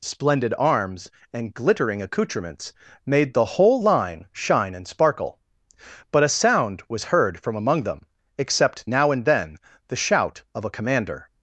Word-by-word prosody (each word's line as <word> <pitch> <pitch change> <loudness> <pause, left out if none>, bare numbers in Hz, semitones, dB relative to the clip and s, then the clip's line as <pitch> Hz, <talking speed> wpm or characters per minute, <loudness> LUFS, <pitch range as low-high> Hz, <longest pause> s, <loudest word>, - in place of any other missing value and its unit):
Splendid 135 -4 0
arms 95 - 0 0.2
and 115 -3 -8
glittering 115 - 0
accoutrements 95 - -5 0.3
made 140 0 +2
the 115 - +4
whole 210 - +4
line 90 - +1
shine 95 - 0
and 90 0 -14
sparkle; - - 0 0.7
but 150 -1 +6
a 150 - +4
sound 135 - +2
was 110 -2 -6
heard 175 - +2
from 115 -3 -5
among 105 - +1
them, - - -7 0.3
except - - +1
now 140 +5 +3
and 125 -4 -2
then 85 - +1 0.3
the - - -6
shout - - +1
of - - -7
a - - -4
commander. 120 -2 -3
120 Hz, 150 wpm, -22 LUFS, 95-150 Hz, 0.7 s, but